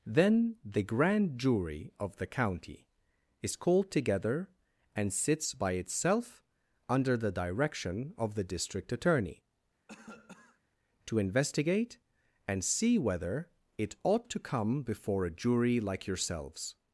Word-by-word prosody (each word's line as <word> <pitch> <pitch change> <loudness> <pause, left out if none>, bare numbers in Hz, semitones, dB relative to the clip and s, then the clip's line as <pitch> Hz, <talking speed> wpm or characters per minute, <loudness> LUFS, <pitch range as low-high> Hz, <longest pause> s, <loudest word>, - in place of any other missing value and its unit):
Then 220 - +5
the 105 0 0
grand 155 - +3
jury 95 - 0
of - - -5
the - - -4
county 90 -4 -3 0.5
is - - -2
called 190 +2 +3
together 120 - 0 0.5
and 100 -2 -1
sits 155 - +2
by 95 -8 -1
itself 185 - 0 0.5
under 130 0 +3
the 110 -3 -1
direction 100 - -2
of 110 -2 -3
the 105 - -1
district 90 -2 -5
attorney, - - +1 1.6
to 110 - -1
investigate 150 - +1 0.5
and 95 -2 -1
see 230 - +4
whether 150 - -2 0.3
it 105 -1 -4
ought 225 +5 +2
to 210 - -4
come 120 +7 -1
before 105 -4 -2
a 85 -2 -3
jury 120 +5 +3
like 95 -3 -4
yourselves. 90 -7 -4
120 Hz, 125 wpm, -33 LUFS, 95-160 Hz, 1.6 s, Then